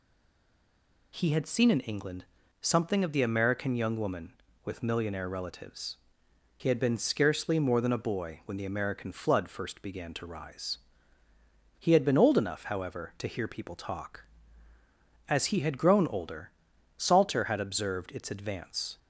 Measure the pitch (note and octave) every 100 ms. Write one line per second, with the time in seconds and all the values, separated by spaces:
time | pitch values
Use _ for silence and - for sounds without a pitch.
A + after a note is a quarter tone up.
0 | _ _ _ _ _ _ _ _ _ _
1 | _ - E3+ D#3 D3+ - A#3 D#3 A#2 G#2
2 | F#2 F2+ - _ _ _ - E3+ E3 G3+
3 | F3+ C#3+ A#2 A2+ A#2 B2 C#3 A#2+ A2+ A2+
4 | G#2 F2+ E2 _ _ _ - - A#2 A#2
5 | A2 F#2+ F#2 F#2 F2+ - - - - -
6 | _ _ _ _ _ _ C3+ A#2 B2 A#2
7 | - - D3 D3 - D#3+ C#3 A#2+ B2 B2
8 | A2+ F#2+ E2+ D#2 - G2+ G2 G2+ G2+ F#2+
9 | G2 - - B2 F2 - F2+ - G2+ F#2
10 | E2+ D#2+ E2+ D#2+ - - - - _ _
11 | _ _ _ _ _ _ _ _ - E3
12 | C#3 C#3 C4 A#3+ G2 D#2 - G2+ F#2 F2
13 | E2+ - A2 - A2 - G2+ F2 - F2
14 | - - - - - - - - _ _
15 | _ _ - C#3+ - G3 C#3+ C3 E3+ G3+
16 | E3+ G2+ E2 D#2 F#2 _ _ _ _ -
17 | - F3+ G3 B2+ G#2+ G#2 G2 G2 G2+ F#2
18 | F2 C3+ - G2+ G#2 F#2 - - - -